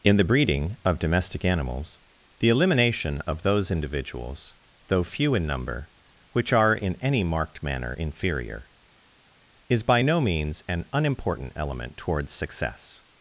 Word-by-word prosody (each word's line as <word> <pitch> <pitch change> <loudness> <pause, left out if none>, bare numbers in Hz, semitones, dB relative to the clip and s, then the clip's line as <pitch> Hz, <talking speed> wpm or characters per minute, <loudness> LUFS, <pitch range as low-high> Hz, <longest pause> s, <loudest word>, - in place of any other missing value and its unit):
In 100 0 +7
the 100 - +6
breeding 110 - +2
of 90 -4 +2
domestic 90 +3 0
animals, 75 -6 -1 0.4
the 115 - +5
elimination 120 - +4
of 80 +2 -4
those 100 -1 +2
individuals, 70 -6 -5 0.3
though 95 -2 +2
few 145 +10 0
in 90 -8 +1
number, 65 -4 -5 0.4
which 120 +1 0
are 110 -2 +6
in 100 -5 -3
any 130 -4 +2
marked 80 -2 -3
manner 65 -4 -4
inferior, 75 -4 -5 1.0
is 120 -3 +3
by 120 0 +5
no 155 +7 +4
means 80 - 0
an 85 -2 -3
unimportant 140 -2 -1
element 65 -5 -6
towards 70 -3 -3
success. - - -4
90 Hz, 140 wpm, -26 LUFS, 75-115 Hz, 1.0 s, In